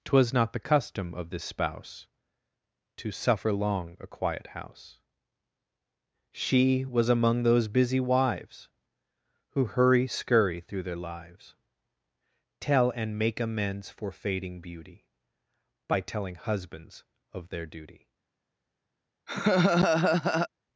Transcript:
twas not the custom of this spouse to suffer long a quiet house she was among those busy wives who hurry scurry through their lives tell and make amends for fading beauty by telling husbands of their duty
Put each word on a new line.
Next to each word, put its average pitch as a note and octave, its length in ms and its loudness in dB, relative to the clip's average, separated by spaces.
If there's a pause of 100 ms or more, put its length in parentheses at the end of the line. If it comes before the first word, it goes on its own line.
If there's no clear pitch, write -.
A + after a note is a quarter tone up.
twas B2+ 300 4
not A#2+ 200 2
the G#2+ 60 -4
custom G2+ 540 0
of E2+ 180 -6
this F2 140 -6
spouse - 640 -6 (880)
to G#2+ 140 -8
suffer A2 400 0
long G2 480 -2
a - 80 -12
quiet - 400 -4
house - 520 -16 (1300)
she C3 540 2
was A#2+ 260 0
among A#2+ 340 2
those A#2 240 4
busy B2+ 320 2
wives B2+ 720 -2 (800)
who C3+ 160 0
hurry B2+ 420 4
scurry G2+ 540 2
through F#2+ 220 -6
their F2 120 -4
lives F2 600 -10 (1040)
tell B2+ 320 2
and A2 260 -4
make A2 220 0
amends G#2 500 -2
for G2+ 220 -8
fading F#2 500 -6
beauty E2+ 500 -14 (800)
by G2 140 0
telling F#2+ 340 -6
husbands F2 680 -6 (280)
of F2 160 -10
their E2+ 180 -8
duty D#2 420 -16 (2750)